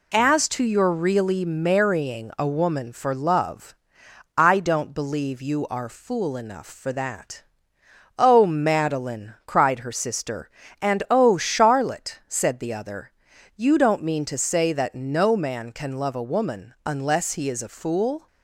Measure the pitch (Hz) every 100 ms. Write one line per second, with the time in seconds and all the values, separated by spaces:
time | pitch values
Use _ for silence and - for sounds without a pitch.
0 | _ 214 254 311 - - 240 202 185 165
1 | 175 196 190 190 175 160 170 190 208 175
2 | 139 113 113 - 143 147 175 147 120 -
3 | 139 131 151 180 90 - - _ _ _
4 | - - _ - 165 196 170 156 139 139
5 | 143 147 139 123 135 147 - 123 120 -
6 | - 247 175 127 113 92 - - 135 127
7 | 131 98 - - _ _ _ _ _ -
8 | _ - 254 240 196 151 156 156 151 139
9 | 127 113 104 - - 175 139 127 120 -
10 | 127 - - 101 73 _ - - 202 196
11 | - 254 247 175 - - 220 262 202 107
12 | - - _ - 160 127 120 107 101 101
13 | - _ _ - - - 240 311 254 180
14 | 156 156 147 139 - 170 165 143 127 127
15 | 135 151 208 226 143 123 117 - 143 131
16 | 139 127 120 180 202 104 110 _ - 143
17 | 139 156 - - 139 120 113 - 165 170
18 | 226 302 _ _